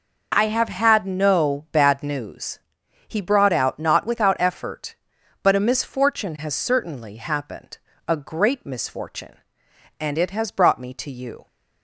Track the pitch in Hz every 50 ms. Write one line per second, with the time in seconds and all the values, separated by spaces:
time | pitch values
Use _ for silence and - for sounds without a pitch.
0 | _ _ _ _ _ _ - 202 220 214 214 226 233 202 190 180 220 226 220 214
1 | 185 190 185 185 196 202 196 175 156 143 143 143 156 _ - 156 143 143 139 135
2 | - 147 147 135 113 95 76 - - - - _ _ _ _ _ _ _ _ _
3 | _ _ - 208 180 170 208 202 202 202 180 147 131 135 - - 156 160 156 170
4 | - 208 240 - 220 196 190 - 175 180 - - - 107 87 _ - - - _
5 | _ _ _ _ _ _ _ _ _ 196 196 196 202 226 262 - - - - 269
6 | 277 277 - - - 175 156 151 151 156 - - - - 247 254 - 175 147 123
7 | 113 107 101 117 - - 156 147 - - 92 - - _ - _ _ _ _ _
8 | _ - 165 151 139 - 156 160 190 247 277 - _ 139 131 117 - - - -
9 | 101 - - - - - - _ _ _ _ _ _ _ _ _ _ _ _ _
10 | 156 151 147 156 175 180 190 214 226 202 _ - 180 165 - - 127 123 127 -
11 | - 147 127 120 127 120 90 - - _ _ _ _ _ _ _